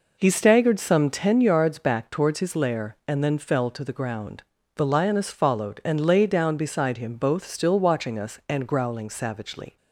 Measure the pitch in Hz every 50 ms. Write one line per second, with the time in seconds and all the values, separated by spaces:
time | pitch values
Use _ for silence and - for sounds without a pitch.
0 | _ _ _ _ 190 190 185 - - 214 220 240 233 240 214 185 - - 175 156
1 | 147 139 - - - 202 220 254 247 214 170 160 160 165 151 - - 139 120 113
2 | - _ - - 147 151 151 - 190 180 - 160 143 123 120 113 107 107 - _
3 | _ - 147 143 143 147 151 147 - - 156 131 123 123 120 - 143 143 120 -
4 | 135 123 117 110 104 95 - - _ _ _ _ _ _ _ - 151 139 139 151
5 | 175 208 208 202 190 - - - 160 143 123 107 107 104 - - _ 165 156 151
6 | 151 165 180 196 214 202 196 175 165 160 156 151 156 147 - 165 143 127 120 110
7 | 117 113 117 117 135 135 156 185 - - - - - 170 185 202 185 175 165 147
8 | - 131 113 107 101 110 - - _ - 151 139 131 117 147 135 123 120 117 113
9 | 110 107 - - 123 113 107 107 107 - - - - - _ _ _ _